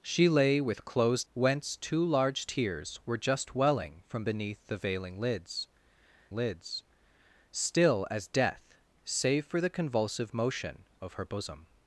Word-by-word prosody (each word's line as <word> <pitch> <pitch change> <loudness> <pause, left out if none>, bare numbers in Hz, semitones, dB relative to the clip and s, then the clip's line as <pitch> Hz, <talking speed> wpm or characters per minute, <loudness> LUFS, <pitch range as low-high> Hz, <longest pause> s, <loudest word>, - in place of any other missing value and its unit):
She 175 +1 +5
lay 140 -2 +6
with 110 -7 -3
closed 120 0 +2
whence 135 +3 +1
two 165 +2 0
large 135 -4 +2
tears - - -3
were 120 -1 -2
just 135 +5 -1
welling 125 - +2
from 115 -3 -6
beneath 105 -1 -4
the 110 - -4
veiling 95 -1 -4
lids 110 -7 -3 0.7
lids; 115 -7 -4 0.7
still 165 - +4
as 105 -5 -4
death, - - +1 0.4
save 140 +3 +2
for 170 +3 -1
the 180 - +2
convulsive 120 - -2
motion 120 +3 -3
of - - -11
her - - -7
bosom. 80 -6 -8
120 Hz, 140 wpm, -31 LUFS, 105-140 Hz, 0.7 s, lay